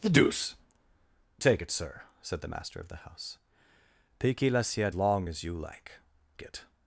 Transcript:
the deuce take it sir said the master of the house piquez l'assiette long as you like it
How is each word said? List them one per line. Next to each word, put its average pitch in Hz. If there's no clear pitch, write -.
the 220
deuce -
take 120
it 87
sir -
said -
the -
master -
of -
the -
house -
piquez 131
l'assiette 107
long 95
as 82
you 85
like 78
it -